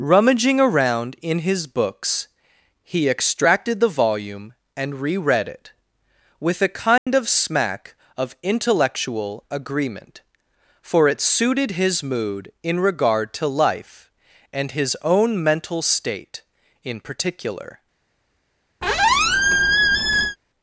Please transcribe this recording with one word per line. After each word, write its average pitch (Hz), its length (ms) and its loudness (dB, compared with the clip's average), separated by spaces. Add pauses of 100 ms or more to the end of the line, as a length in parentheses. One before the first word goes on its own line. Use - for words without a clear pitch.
Rummaging 226 560 4
around 131 600 2
in 165 240 -2
his 180 220 -2
books - 600 -4 (540)
he 160 260 -2
extracted 180 720 2
the 214 140 2
volume 107 600 -2 (200)
and 139 240 -6
reread 143 480 0
it, - 260 -16 (640)
with 175 240 -2
a 190 140 -2
kind 240 360 0
of 254 160 2
smack 117 640 -2 (240)
of 127 240 -4
intellectual 135 1080 -2
agreement, 139 720 -6 (580)
for 160 260 4
it 143 140 0
suited 247 500 0
his 185 300 -2
mood 110 500 -4 (120)
in 170 160 -2
regard 135 560 2
to 156 120 -4
life 131 600 -2 (420)
and 139 200 -6
his 139 320 -2
own 196 400 2
mental 160 400 0
state - 580 -4 (420)
in 117 160 -8
particular. - 840 -8 (2750)